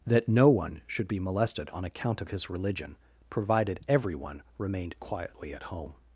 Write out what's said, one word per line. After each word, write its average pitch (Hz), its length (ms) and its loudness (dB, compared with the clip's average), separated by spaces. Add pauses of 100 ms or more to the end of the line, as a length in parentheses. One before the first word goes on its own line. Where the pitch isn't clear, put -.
That 117 220 4
no 120 220 8
one 80 380 2
should 104 200 -4
be 101 120 -2
molested 95 500 0
on 90 160 -6
account - 360 -4
of 90 100 -8
his 95 180 -4
religion 90 480 -4 (320)
provided 104 580 0
everyone 76 540 0 (160)
remained 92 420 -6
quietly - 540 -8
at - 100 -12
home. 78 300 -10 (220)